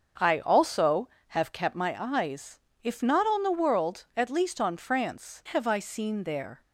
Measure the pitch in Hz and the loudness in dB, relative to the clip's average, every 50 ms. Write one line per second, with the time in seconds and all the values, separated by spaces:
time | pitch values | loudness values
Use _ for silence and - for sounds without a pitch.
0 | _ _ _ - 185 170 165 147 - - 180 269 330 - - - 165 147 151 180 | _ _ _ 0 2 2 2 2 4 6 6 6 6 4 2 2 4 4 4 2
1 | 247 _ _ _ _ _ - 165 160 - - - 180 156 - 170 180 180 120 101 | -2 _ _ _ _ _ -2 -2 -2 -2 -4 -2 -2 -2 -2 -2 -4 -4 -4 -4
2 | 190 247 277 269 185 147 135 139 - - - _ _ _ _ _ - 233 233 - | -6 -2 -2 -2 -2 -2 -6 -10 -12 -18 -20 _ _ _ _ _ -6 -6 -4 -2
3 | 240 240 285 349 415 440 427 403 392 392 359 339 330 302 240 190 160 170 190 - | 0 2 2 4 4 2 2 2 2 0 0 2 2 2 4 2 2 0 -4 -8
4 | - _ _ 226 247 233 269 339 370 359 - - 233 180 175 170 - - 254 262 | -20 _ _ -2 -2 0 0 0 0 0 0 -2 -2 -2 -2 -6 -4 -2 -2 0
5 | 240 165 - - - - - - _ - - 311 226 233 214 208 - - - - | 0 -4 -6 -10 -16 -18 -20 -18 _ -4 -2 -2 0 0 -2 -2 -2 -8 -8 -6
6 | 220 214 214 208 185 165 151 139 131 98 120 - _ _ | -4 -4 -4 -4 -4 -4 -4 -4 -6 -8 -12 -18 _ _